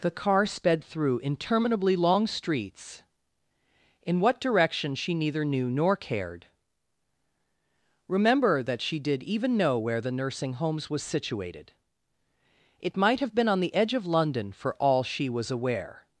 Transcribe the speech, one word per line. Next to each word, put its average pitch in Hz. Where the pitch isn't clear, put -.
The 170
car 202
sped 165
through 139
interminably 196
long 180
streets -
in 175
what 240
direction 165
she -
neither 151
knew 131
nor 156
cared. 90
Remember 208
that 120
she -
did 139
even 226
know 156
where 117
the 127
nursing 131
homes 156
was 147
situated. 90
It -
might 214
have 247
been 233
on 196
the 175
edge 220
of 226
London 151
for -
all 131
she 135
was 117
aware. 120